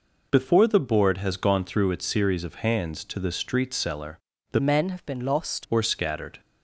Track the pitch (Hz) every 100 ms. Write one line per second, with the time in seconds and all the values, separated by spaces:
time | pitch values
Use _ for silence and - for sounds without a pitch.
0 | _ _ _ 131 131 175 220 208 131 110
1 | 98 90 98 90 101 98 92 107 98 90
2 | - 107 101 90 85 - 113 113 85 78
3 | - - 90 - - 127 127 - 87 73
4 | 76 80 _ _ _ - 139 147 180 180
5 | - 127 127 147 - - - 117 107 -
6 | 80 76 73 - _ _